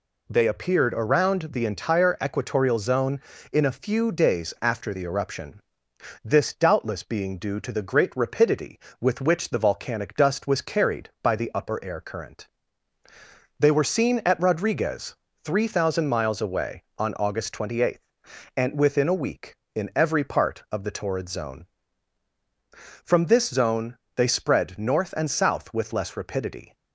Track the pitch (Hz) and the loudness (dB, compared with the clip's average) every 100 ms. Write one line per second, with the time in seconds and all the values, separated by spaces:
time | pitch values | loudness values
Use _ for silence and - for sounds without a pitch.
0 | _ _ _ 113 113 104 - 180 123 113 | _ _ _ 2 2 0 0 2 2 0
1 | 110 143 185 190 156 123 113 101 - 165 | 2 2 2 0 -4 -2 -2 -2 0 4
2 | 180 - 139 - - 139 131 113 104 127 | 4 2 -2 -2 0 2 2 2 2 0
3 | 131 139 - - - 147 143 - - 220 | 0 -4 -10 -20 -2 0 2 -2 -4 0
4 | 226 170 151 90 85 - 117 113 - 95 | 0 2 2 2 -4 -2 -2 -2 -6 -6
5 | 87 95 95 - 73 92 _ _ _ _ | -4 -4 -4 -8 -12 -14 _ _ _ _
6 | - - 110 147 139 - 165 - 107 98 | -20 -16 2 2 2 2 4 4 0 -8
7 | - 110 95 92 104 104 - 104 95 139 | -4 -4 -4 -4 -6 -6 -4 -6 0 0
8 | 180 131 117 - 226 131 80 - - - | 0 -2 -4 2 2 2 -4 -14 -20 -2
9 | 123 131 135 170 - 120 104 98 - 113 | -2 0 0 0 0 2 2 2 -4 -6
10 | 101 - 139 135 - 139 - 208 143 71 | -4 2 2 2 -2 -2 -2 0 0 -2
11 | - _ 120 107 117 98 104 110 92 82 | -10 _ -2 0 -2 -4 -4 -6 -6 -10
12 | - 90 67 - - _ _ _ _ _ | -10 -12 -12 -18 -20 _ _ _ _ _
13 | _ - - - _ _ 147 151 147 - | _ -20 -20 -20 _ _ 4 4 2 2
14 | 233 247 - 185 180 165 214 147 87 62 | 2 2 0 2 2 2 -2 0 -4 -4
15 | - - _ _ - 185 226 175 160 156 | -14 -18 _ _ -2 -2 0 0 0 0
16 | 151 117 110 104 101 90 60 90 _ - | 0 0 0 -2 -2 -2 -4 -8 _ -4
17 | 110 - 104 104 - - 107 117 120 - | -4 -2 -2 -2 -6 -6 -4 0 -2 -2
18 | _ _ - - - - 127 147 147 147 | _ _ -20 -20 -8 -2 -2 2 2 2
19 | 143 185 117 69 - _ _ 110 101 135 | 0 0 -4 -8 -18 _ _ -6 -2 0
20 | 147 156 139 143 87 - - 107 101 - | 2 0 0 0 0 -2 -8 -6 -6 -6
21 | 104 95 90 95 73 67 87 _ _ _ | -4 -4 -4 -8 -8 -12 -18 _ _ _
22 | _ _ _ _ _ _ _ - - - | _ _ _ _ _ _ _ -20 -20 -20
23 | - 170 165 240 - 127 117 113 113 - | 2 2 6 2 2 0 2 0 -4 -10
24 | _ - 123 - - 120 85 92 110 151 | _ 0 0 0 2 2 2 -4 -2 0
25 | 190 - 156 - 190 80 - 110 107 110 | -2 -4 -4 0 0 0 -4 -4 -2 -4
26 | 87 - 92 135 107 62 58 _ _ | -4 -8 -6 -6 -6 -10 -16 _ _